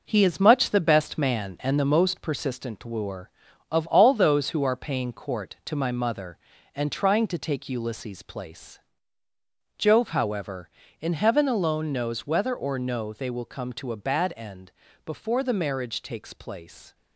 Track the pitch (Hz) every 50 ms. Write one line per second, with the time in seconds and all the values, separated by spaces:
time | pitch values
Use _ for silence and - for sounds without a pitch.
0 | _ - - 208 202 180 - - 196 202 247 - - - - 202 160 165 151 156
1 | - - - - 147 131 123 110 101 98 90 - - 131 139 147 139 139 147 165
2 | 185 185 - _ - - 143 - - 135 123 - - 123 110 - - 117 113 113
3 | 104 98 95 92 90 _ _ _ _ - _ _ _ _ 160 165 156 - - 170
4 | 208 254 269 208 196 156 147 147 139 - - 151 139 131 127 - - - 139 127
5 | 127 123 117 - - - 127 110 95 - - _ _ - 156 143 139 127 123 123
6 | 123 120 113 107 95 90 85 _ _ _ _ _ _ _ _ - 147 147 - -
7 | - 190 202 226 226 185 - 160 - - 147 127 - - 127 120 113 117 113 -
8 | - 110 98 - - - - 107 95 80 82 - - - - - _ _ _ _
9 | _ _ _ _ _ _ _ _ _ _ _ _ _ _ _ - - 208 214 233
10 | 233 - - 156 117 104 104 101 98 - 95 90 87 _ _ _ - _ _ _
11 | - 170 170 147 196 220 233 294 294 277 247 208 175 160 156 156 156 156 139 127
12 | 120 117 117 - - 143 156 175 208 - - - - 139 139 127 127 127 123 117
13 | 110 107 107 _ 135 127 120 123 120 _ - 139 123 127 120 - - 127 113 104
14 | - 135 135 156 175 185 165 117 113 104 98 92 92 92 _ _ _ _ _ _
15 | _ - 147 - _ 220 233 262 269 254 226 190 170 143 135 131 127 120 - -
16 | - - 127 107 - - - _ - 123 104 90 82 82 - - - - _ _
17 | _ _ _